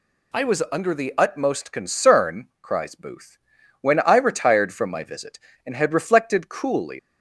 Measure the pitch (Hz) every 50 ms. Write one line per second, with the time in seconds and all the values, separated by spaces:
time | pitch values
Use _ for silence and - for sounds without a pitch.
0 | _ _ _ _ _ _ - 233 277 254 202 143 156 - 139 165 190 180 165 143
1 | 135 131 - - - - - 147 139 143 143 - - - - 123 95 87 - -
2 | - 262 220 131 92 82 82 - - _ _ _ - - 101 85 78 76 - _
3 | - 71 60 - - - _ _ _ _ _ _ _ _ _ _ - 139 147 160
4 | - 165 196 247 277 226 - - - 127 113 104 104 90 - - 113 92 87 80
5 | 80 - 76 - - - - - _ _ _ _ _ 135 127 127 151 147 156 160
6 | - - 226 226 226 - 208 190 165 _ - - - 269 226 131 87 71 65 67
7 | _ _ _ _